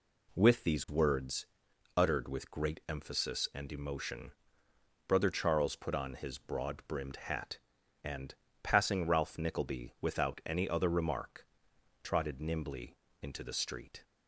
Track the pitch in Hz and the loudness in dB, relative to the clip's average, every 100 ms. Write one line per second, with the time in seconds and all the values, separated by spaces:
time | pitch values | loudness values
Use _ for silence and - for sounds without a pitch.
0 | _ _ _ - 107 120 - 76 - 73 | _ _ _ 6 8 8 2 0 0 4
1 | 76 67 64 - - _ _ _ _ - | 4 4 -2 -8 -10 _ _ _ _ 2
2 | 87 73 64 67 - - 78 80 - 78 | 4 2 -2 -6 -6 -4 -2 -4 -6 -8
3 | - - 65 62 - 69 71 71 71 71 | -4 -4 -4 -4 -6 -6 -8 -6 -4 -4
4 | - 60 64 - _ _ _ _ _ _ | -6 -8 -10 -16 _ _ _ _ _ _
5 | - 95 95 - 95 78 71 - - 76 | 2 4 4 2 4 4 4 0 -2 -2
6 | 67 65 69 67 - 69 69 73 - 73 | -4 -6 -8 -8 -4 -2 -2 -6 -6 -4
7 | 67 - - 67 - - _ _ _ _ | -4 -10 -4 -4 -4 -14 _ _ _ _
8 | - 135 131 - _ _ - 104 - 95 | -6 -6 -8 -12 _ _ 4 4 4 0
9 | 82 80 76 - 80 - 69 65 60 _ | 4 2 2 -2 -2 -2 -2 -4 -6 _
10 | 82 - 69 - - 82 95 85 87 85 | -2 0 -2 -2 -4 -2 0 2 2 2
11 | 82 64 - - _ _ _ _ _ _ | 0 -2 -6 -16 _ _ _ _ _ _
12 | - 85 78 67 78 80 71 65 62 - | 0 0 0 -4 -2 -2 -2 -6 -10 -16
13 | _ _ 73 69 62 - - 62 58 - | _ _ -10 -8 -6 -4 -4 -6 -10 -20
14 | _ _ | _ _